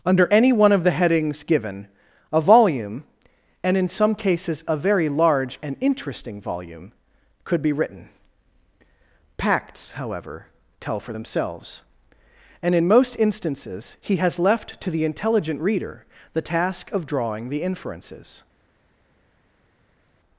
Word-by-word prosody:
Under 185 +1 +4
any 235 +5 +7
one 210 -4 +6
of 195 -4 +4
the 180 - +5
headings 160 -4 +1
given, 110 -11 -2 0.5
a 160 - +4
volume, 155 - +5 0.6
and 185 +1 +2
in 185 -1 +1
some 215 +4 +1
cases, 175 -6 -2
a 160 - +1
very 170 +1 +2
large 140 -4 +2
and 140 -2 -6
interesting 255 - -3
volume, 90 0 -9 0.5
could 170 -3 -1
be 150 0 +1
written. 100 - -5 1.3
Pacts, - - -2
however, - - -9 0.3
tell 105 - -5
for 115 +3 -11
themselves, 110 0 -6 0.8
and 175 0 +2
in 170 0 +3
most 245 +4 +5
instances 160 - -3
he 195 - -1
has 175 0 0
left 205 +5 +1
to 185 - -4
the 160 -1 -1
intelligent 160 -2 -1
reader 195 +3 -3 0.3
the 160 - -1
task 175 +3 -3
of 185 -7 -3
drawing 115 -4 -4
the 145 +2 -4
inferences. 185 0 -8
165 Hz, 130 wpm, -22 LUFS, 140-195 Hz, 1.3 s, any